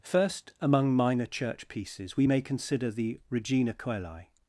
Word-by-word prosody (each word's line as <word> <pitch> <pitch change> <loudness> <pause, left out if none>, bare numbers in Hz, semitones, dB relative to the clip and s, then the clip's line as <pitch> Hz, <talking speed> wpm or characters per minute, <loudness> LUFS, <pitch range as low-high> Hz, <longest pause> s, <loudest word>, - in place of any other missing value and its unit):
First 190 +1 +1
among 140 -4 +4
minor 125 -1 +3
church 115 +1 -5
pieces 100 -2 -9
we 135 - +6
may 135 -1 +4
consider 135 -1 -2
the 115 +1 -4
"Regina 120 0 +1
coeli." 90 -9 -7
125 Hz, 145 wpm, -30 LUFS, 110-135 Hz, -, we